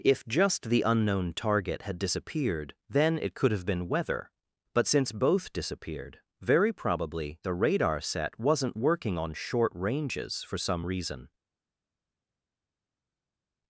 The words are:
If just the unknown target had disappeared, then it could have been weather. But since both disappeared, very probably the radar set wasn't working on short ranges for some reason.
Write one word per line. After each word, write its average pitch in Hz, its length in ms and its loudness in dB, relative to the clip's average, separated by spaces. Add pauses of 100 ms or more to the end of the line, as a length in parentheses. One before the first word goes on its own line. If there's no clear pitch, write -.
If 131 220 4
just 139 460 0
the 120 100 6
unknown 101 520 2
target 104 500 0
had 92 160 -4
disappeared, 92 720 -2 (160)
then 156 300 2
it - 160 -4
could 123 160 2
have 92 160 0
been 87 200 0
weather. 117 440 -2 (420)
But 117 140 4
since 139 240 2
both 139 420 0
disappeared, 73 680 -8 (200)
very 165 320 4
probably 80 720 -2
the 95 80 -2
radar 98 480 2
set - 400 -4
wasn't 135 380 0
working 120 400 0
on 80 160 -4
short - 420 0
ranges 110 680 -4
for - 140 -8
some 87 300 -2
reason. 82 460 -6 (2500)